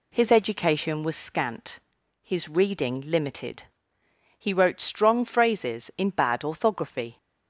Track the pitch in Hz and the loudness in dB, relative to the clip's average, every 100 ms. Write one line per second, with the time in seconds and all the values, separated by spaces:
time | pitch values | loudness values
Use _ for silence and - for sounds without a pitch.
0 | _ - 233 226 202 202 175 151 - 156 | _ 0 6 4 4 0 0 0 -2 -4
1 | 156 156 - - 131 113 - - _ _ | -2 -2 -2 -2 -4 -6 -10 -12 _ _
2 | _ _ _ 180 165 156 196 196 127 131 | _ _ _ -6 -2 0 0 0 -4 -4
3 | 147 165 139 - 123 - - _ _ _ | -2 -2 -2 -6 -10 -12 -20 _ _ _
4 | _ _ _ _ - 185 180 - - - | _ _ _ _ -4 2 2 2 -4 4
5 | 214 240 240 - 233 220 127 117 - - | 4 4 0 2 2 2 -4 -6 -10 -4
6 | 196 - 127 120 147 160 220 196 - - | -2 0 0 0 -2 0 0 0 -6 -6
7 | 117 - _ _ | -8 -12 _ _